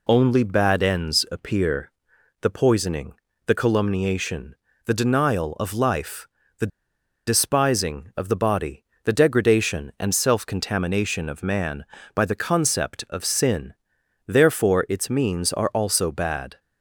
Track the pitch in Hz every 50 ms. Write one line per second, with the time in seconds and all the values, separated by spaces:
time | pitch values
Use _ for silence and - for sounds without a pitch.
0 | _ - 113 123 131 127 120 131 120 101 92 104 101 98 98 90 95 95 95 87
1 | 85 78 78 - - - - - - - 107 98 92 82 71 69 65 _ _ _
2 | _ _ _ _ _ _ _ _ - 101 - - 135 127 117 101 87 92 82 76
3 | 67 76 - _ _ _ _ _ _ - 110 - - 117 107 107 104 101 98 92
4 | 95 98 95 92 - - 92 71 65 73 67 _ _ _ _ _ _ - 113 107
5 | 120 123 127 135 151 147 117 90 82 76 76 - 104 95 101 110 131 127 98 78
6 | 78 - - - - _ _ _ _ _ _ _ 113 98 _ _ _ _ _ _
7 | _ _ _ _ _ - 113 - - _ 139 139 139 135 127 98 92 82 73 71
8 | 73 - _ - 95 95 107 92 113 110 104 92 78 73 - - _ _ _ _
9 | _ 113 110 147 151 156 120 123 101 113 110 110 107 - - 78 73 67 _ _
10 | 95 101 95 - - 131 120 107 - - 101 92 - - 107 95 90 87 95 101
11 | 104 - - 92 82 76 73 - - 92 98 101 90 78 71 71 - _ - -
12 | - - _ 101 107 92 104 _ - - 175 170 156 - - - 73 67 - -
13 | - _ - 90 - - - - 143 131 104 78 67 67 - _ _ _ _ _
14 | _ _ _ _ _ - 98 131 156 160 - - 117 98 92 92 - - 98 95
15 | - - 120 139 135 104 90 87 87 - - - 107 - - 110 107 101 - -
16 | 98 82 73 - 87 82 78 69 67 65 - _ _ _ _ _